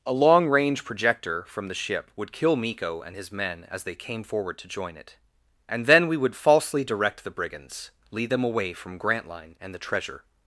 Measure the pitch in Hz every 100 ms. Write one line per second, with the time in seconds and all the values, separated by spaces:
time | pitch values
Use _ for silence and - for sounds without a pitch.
0 | - 131 147 170 165 139 143 139 - 104
1 | 113 117 90 82 90 - 98 92 - 92
2 | - - 104 - 160 143 113 110 87 82
3 | 85 92 90 101 95 85 82 95 - 87
4 | - 113 107 107 92 82 87 101 90 80
5 | - - _ _ _ _ - 113 117 160
6 | 170 160 131 - 151 151 - 147 131 104
7 | 104 - 95 85 85 78 67 - - _
8 | _ 110 117 127 123 113 92 87 92 90
9 | 104 113 76 85 80 82 95 90 - 101
10 | - 139 _ _